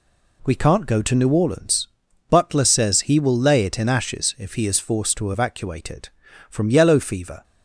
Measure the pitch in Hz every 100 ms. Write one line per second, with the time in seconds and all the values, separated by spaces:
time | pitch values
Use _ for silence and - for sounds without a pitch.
0 | _ _ _ _ - 123 147 190 151 110
1 | 107 127 131 156 170 - - - - _
2 | _ _ _ 170 - 147 131 - 107 98
3 | - 147 139 120 135 143 95 - 113 127
4 | - - - - 95 - 104 95 - 110
5 | 104 - 104 98 120 - 95 82 - -
6 | - _ _ - - - 107 139 165 147
7 | - 95 87 76 _ _